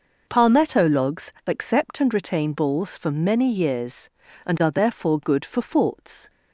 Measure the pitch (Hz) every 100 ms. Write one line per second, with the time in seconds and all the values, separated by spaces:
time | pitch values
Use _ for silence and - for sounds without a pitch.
0 | _ _ _ 240 233 247 311 233 165 143
1 | 131 156 - _ - - - 247 - -
2 | 269 214 - 175 151 147 147 143 196 -
3 | 160 147 175 233 262 208 160 123 120 -
4 | - _ _ - - 165 160 165 226 -
5 | 165 151 - 139 - - - 311 160 -
6 | - - - _ _